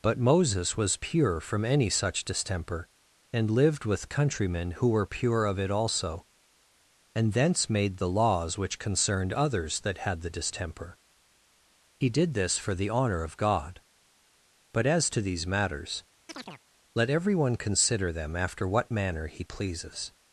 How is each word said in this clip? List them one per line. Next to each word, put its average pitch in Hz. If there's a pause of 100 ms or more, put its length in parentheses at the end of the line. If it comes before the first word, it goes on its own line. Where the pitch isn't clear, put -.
But 113
Moses 123
was 104
pure 113
from 104
any 127
such -
distemper, 87 (420)
and 110
lived 139
with 104
countrymen 90
who 120
were 110
pure 117
of 98
it 95
also, 98 (880)
and 113
thence 143
made 101
the 92
laws 92
which 95
concerned 95
others 120
that 98
had 90
the 85
distemper. 85 (1000)
He 131
did 147
this 92
for -
the 95
honor 110
of 80
God. 90 (880)
But 113
as 160
to 117
these 90
matters, 92 (920)
let 117
every 175
one 135
consider 98
them 80
after 92
what 113
manner 90
he -
pleases. - (200)